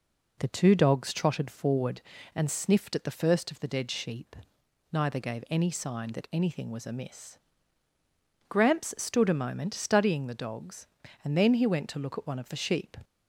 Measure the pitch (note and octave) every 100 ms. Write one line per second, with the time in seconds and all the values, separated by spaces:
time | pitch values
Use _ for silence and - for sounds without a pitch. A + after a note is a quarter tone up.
0 | _ _ _ _ C3 - F3+ G3 D3 C3+
1 | - - D#3 C#3 C#3 - D3 C3+ B2+ B2
2 | - - - - D3 - - G3+ - -
3 | - - D#3+ F3 - D3+ C#3+ C3+ B2 -
4 | - A#2 - - - _ _ _ _ D#3+
5 | D3 C3 A#2+ A#2 - E3 F3 - C#3 A#2
6 | A2+ A2 - E3 F3+ C#3 A#2+ A2+ A#2+ A#2+
7 | - - - - _ _ _ _ _ _
8 | _ _ _ _ _ G3 A#3 E4 - -
9 | - B3 G3 D3+ B2 B2+ E3 - - G#3
10 | G#3 D3+ C3 A#2 A#2+ A2 F3 - - _
11 | - - C#3+ D3 G#3+ A#3+ A#3+ E3 C#3+ D3
12 | C#3 - - B2+ B2 C#3+ - F3+ - -
13 | - _